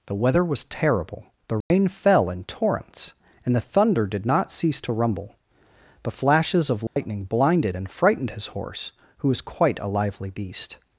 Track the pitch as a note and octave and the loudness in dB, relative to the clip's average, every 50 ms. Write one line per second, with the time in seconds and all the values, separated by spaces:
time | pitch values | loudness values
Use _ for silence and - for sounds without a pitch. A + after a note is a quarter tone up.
0 | _ - G2+ G2+ A2+ B2+ C3 F3 F3+ E3+ D3 - - _ - - - D#3 B2 F#2+ | _ -6 -4 0 0 2 2 2 0 0 -2 -4 -4 _ -6 0 2 2 2 2
1 | - - - - - _ _ _ _ - A#2 G#2+ - _ E3+ F#3+ G3 F#3 - - | 0 -4 -10 -16 -16 _ _ _ _ -4 -4 -4 0 _ 2 2 2 0 -2 2
2 | - G3+ G3 D3 F#2+ F2 F2+ F2+ F#2 - - - A3+ G#3+ C#3 - - - - - | 4 6 6 6 4 2 -4 -8 -10 -12 -6 -2 -2 -2 -2 -2 -6 -14 -14 -14
3 | - - - _ _ _ _ _ _ C3 B2 A#2 - _ - G3 G#3+ A#3 F#3 A#2+ | -14 -14 -14 _ _ _ _ _ _ 0 0 0 0 _ 2 2 4 4 4 2
4 | G#2+ F#2+ G#2+ G2+ G2+ A#2+ C#3 F3 - - - - - D#3+ C#3 - - - A#2 A2 | 0 0 -2 -4 0 0 0 0 0 -2 -4 -2 0 0 -2 -2 -4 -4 -2 0
5 | A#2 A#2 G#2 F2 F2+ G#2+ - _ _ _ _ _ _ _ _ _ _ _ _ _ | 0 0 0 -2 -8 -12 -18 _ _ _ _ _ _ _ _ _ _ _ _ _
6 | - A#2+ - - C3 C3+ D3 D#3+ D#3+ - - F3 D3+ - B2 G#2 A2+ A2 _ C#3+ | -8 -8 -6 0 2 4 4 4 4 2 2 0 2 2 -2 -2 -2 -4 _ -4
7 | - - G#2 G2+ F#2+ F#2 A2 A#2 C3+ D3+ F3+ F3 A#2+ G2 F2+ F#2 F#2+ F#2 - - | -4 -4 -8 -8 -6 -2 0 2 4 4 4 2 2 0 -2 -4 -6 -8 -4 2
8 | F3 G3+ A3 - C3+ A2+ - G#2+ - - - G2+ - - - - - - _ _ | 2 2 2 2 -4 -6 -6 -8 -10 -8 -8 -8 -10 -8 -10 -12 -12 -12 _ _
9 | _ _ _ _ - C#3 B2 - - - - - E3 C#3+ G#2 - - G2+ G2 G2+ | _ _ _ _ 0 0 0 0 -4 -10 -2 0 0 0 0 -2 -6 -2 -2 0
10 | G#2 G2+ - - G2 G2 F#2 - G2+ F2+ F#2 - - - - - _ _ _ | -2 -2 -4 -6 -12 -10 -8 -8 -10 -10 -8 -12 -12 -12 -14 -18 _ _ _